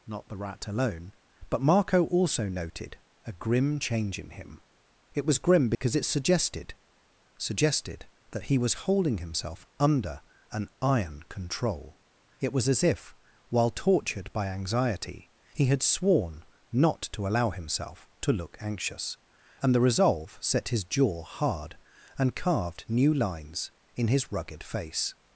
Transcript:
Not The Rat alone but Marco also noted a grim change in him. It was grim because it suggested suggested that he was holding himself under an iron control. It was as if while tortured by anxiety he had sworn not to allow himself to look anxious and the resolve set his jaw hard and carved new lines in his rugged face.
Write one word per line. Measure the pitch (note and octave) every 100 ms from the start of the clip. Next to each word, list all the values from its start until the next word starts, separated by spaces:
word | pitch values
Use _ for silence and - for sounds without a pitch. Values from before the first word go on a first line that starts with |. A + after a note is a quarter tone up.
| -
Not | G#2+ -
The | G2
Rat | G2 F#2 -
alone | G#2 B2+ E2 F2 _ _ _ -
but | B2+
Marco | C3+ F#3+ F#3+ F#3
also | E3+ F3 F3+ - G2+
noted | F2+ E2+ - - - _ _ -
a |
grim | E2+ A2+ B2 C#3+ D3
change | - A2+ G#2 F2+
in | D#2+
him. | - - E2 _ _ _ _ _
It | D3
was | C#3 C#3+
grim | - F3+ A#2+
because | A#2 B2 C#3+
it |
suggested | - D3 C3+ F3 - D#2+ - - _ _ _ _ _ _
suggested | - G#2 D3+ C#3 - D#2+ - _ _
that | -
he | F#2+ C3+
was | A#2+ -
holding | - G3 E3 G2+
himself | E2 E2 E2 E2 - _
under | D3 D3 F#2+ C#2 - _ _
an | A2 G2+ _
iron | C3+ C3 E2+ D2 -
control. | - F2 - A#2+ D2+ C#2 - _ _ _ _
It | C3
was | C3 A#2+
as | B2+
if | F3 - - - _ _ _
while | A#2+ A#2
tortured | - - F3+ - G2+ F#2
by | G#2+ G2
anxiety | F#2+ F#2 A#2 B2+ G2 - F#2 - _ _
he | -
had | C3 C3+
sworn | - - F#3 D#3 E2+ D2+ - _ _
not | A#2+ D#3 - -
to | - G2
allow | A2+ A#2
himself | F#2+ D#2 - - - - _
to | -
look | G#2+ E2 -
anxious | G#2+ G#2 - - - - _ _ _ -
and | C3
the | B2
resolve | B2 A#2+ F#3 E2 D#2 -
set | - B2 -
his | A2+
jaw | F#2 C3+ B2+ E2
hard | - - D3 E2 D2+ - - - - -
and | C3
carved | - F3+ C#3 F2 - -
new | A#2 C#3+
lines | D3+ G#2 E2 D2+ D#2+ - _ _
in | - A2+
his | C3+ -
rugged | F#2+ D#2+ D#2
face. | - A2 D#2+ - - - _